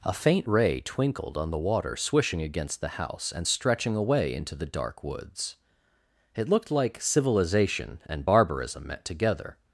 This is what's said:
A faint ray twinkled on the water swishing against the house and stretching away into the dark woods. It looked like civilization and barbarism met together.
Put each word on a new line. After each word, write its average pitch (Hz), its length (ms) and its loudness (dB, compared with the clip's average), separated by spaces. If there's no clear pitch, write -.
A 92 100 0
faint 170 360 2
ray 104 340 4
twinkled 131 560 -2
on 80 140 -2
the 78 80 -2
water 87 380 -2
swishing 131 440 0
against 78 380 -4
the 78 100 -4
house - 440 -8
and 87 160 -4
stretching 113 500 0
away 104 380 2
into 76 200 -8
the 71 120 -6
dark 64 360 -6
woods. - 540 -8
It 113 160 -2
looked 214 200 2
like 135 300 0
civilization 98 1040 2
and 73 220 -4
barbarism 73 640 2
met - 160 -10
together. 90 520 -4